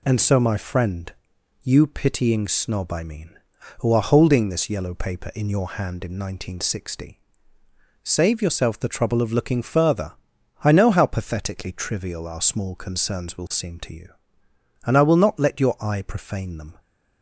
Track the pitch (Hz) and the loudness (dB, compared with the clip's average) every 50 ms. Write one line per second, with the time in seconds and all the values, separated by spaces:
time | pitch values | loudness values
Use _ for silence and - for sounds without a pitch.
0 | - 139 127 120 - - 143 127 123 113 107 101 - - - 131 120 107 92 85 | 2 2 2 2 4 4 4 4 4 2 0 -2 -6 -2 0 0 0 0 -2 -6
1 | 85 - - _ _ _ _ _ _ _ _ _ _ 127 127 143 156 143 _ - | -10 -14 -18 _ _ _ _ _ _ _ _ _ _ 4 6 6 4 4 _ -2
2 | - 135 - - 127 117 113 107 104 101 - - - - 110 101 92 87 85 82 | -2 -2 0 2 0 0 2 0 -2 -2 -4 -4 -4 -2 -2 -4 -2 -4 -6 -8
3 | 82 80 76 78 82 82 _ _ _ _ _ _ - - - - - 117 117 110 | -8 -10 -12 -14 -16 -18 _ _ _ _ _ _ -20 -20 -12 -2 0 2 2 2
4 | 104 - 143 147 165 160 147 123 107 98 92 87 - - 104 98 92 90 90 - | 4 6 6 8 8 8 6 4 2 0 -2 -6 -4 -4 -4 -4 -4 -6 -4 -4
5 | - 98 92 87 - 87 - 104 104 101 101 101 92 87 - - 101 92 90 87 | -4 -4 -4 -6 -8 -10 -8 -6 -4 -4 -2 -4 -4 -6 -6 -6 -6 -6 -6 -6
6 | 87 87 90 98 98 95 95 92 - - 92 85 - - - - _ - - - | -8 -8 -6 -6 -6 -6 -8 -8 -10 -10 -8 -6 -6 -6 -6 -6 _ -12 -12 -12
7 | - - - _ _ _ _ _ _ _ _ _ _ _ _ _ _ _ _ _ | -12 -16 -16 _ _ _ _ _ _ _ _ _ _ _ _ _ _ _ _ _
8 | _ - - - 160 202 240 220 214 175 - - 131 117 107 - - 117 - - | _ -4 0 2 2 2 2 2 0 -2 0 2 0 0 0 -2 -6 -6 -2 -2
9 | 117 104 117 117 120 110 113 120 - - 127 123 117 - - 160 165 160 131 - | -2 0 2 0 0 0 0 -2 0 0 -4 -4 -4 0 2 2 2 2 0 0
10 | 76 78 - _ _ _ _ _ _ _ _ _ - 147 151 175 220 240 190 185 | -6 -10 -12 _ _ _ _ _ _ _ _ _ 4 6 6 8 6 6 6 4
11 | 147 - - - - - 120 101 - - 98 - - 92 - - - - 117 95 | 4 4 2 -4 -4 -4 -6 -4 -4 -6 -8 -6 -8 -10 -8 -8 -6 -6 -6 -6
12 | 92 92 85 82 82 82 82 82 - - - 110 98 92 90 - - 98 90 - | -6 -6 -8 -8 -8 -8 -6 -2 -2 -2 -2 -2 -4 -4 -6 -8 -10 -8 -6 -6
13 | - - 101 90 90 87 - - 90 85 - - - 87 85 85 - - 82 82 | -4 -4 -4 -6 -6 -8 -10 -10 -10 -8 -8 -8 -8 -8 -12 -12 -14 -14 -14 -16
14 | 82 - _ _ _ _ _ _ _ _ _ _ _ _ _ _ - - 127 139 | -16 -20 _ _ _ _ _ _ _ _ _ _ _ _ _ _ -2 2 4 6
15 | 147 151 165 170 190 214 - - 143 143 - - 135 123 117 _ 113 107 104 101 | 6 6 6 6 4 4 2 2 0 0 2 2 0 0 0 _ -4 -4 -4 -4
16 | 95 - - 101 - - 110 98 95 92 85 80 78 80 85 - _ _ _ _ | -6 -8 -10 -10 -10 -8 -8 -8 -8 -8 -10 -12 -12 -16 -18 -20 _ _ _ _
17 | _ _ _ _ | _ _ _ _